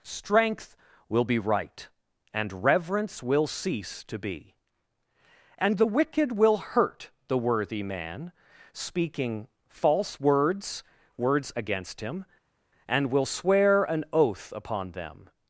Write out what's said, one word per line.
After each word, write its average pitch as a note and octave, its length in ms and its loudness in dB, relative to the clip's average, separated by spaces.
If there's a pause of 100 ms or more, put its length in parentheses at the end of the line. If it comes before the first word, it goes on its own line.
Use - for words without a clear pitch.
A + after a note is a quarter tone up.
Strength - 720 0 (340)
will A#2 160 2
be A#2 140 2
right G2+ 480 -2 (460)
and G2 300 -4
reverence F3+ 580 0
will C#3 240 2
cease - 600 -8
to G#2+ 120 -8
be; F#2+ 380 -10 (1000)
and G3+ 200 2
the A3+ 80 6
wicked C4+ 460 0
will G#3+ 260 4
hurt - 540 0 (160)
the C3 100 0
worthy A2+ 460 0
man, F#2+ 480 -6 (400)
speaking B2 760 -4 (200)
false - 520 0
words C#3+ 640 2 (340)
words C3+ 380 0
against G2+ 460 -6
him, D3 240 -8 (600)
and C3+ 240 0
will C3+ 160 2
swear G3 560 2
an D3+ 300 -2
oath C3 400 2
upon G2 400 -6
them. F2 380 -12 (180)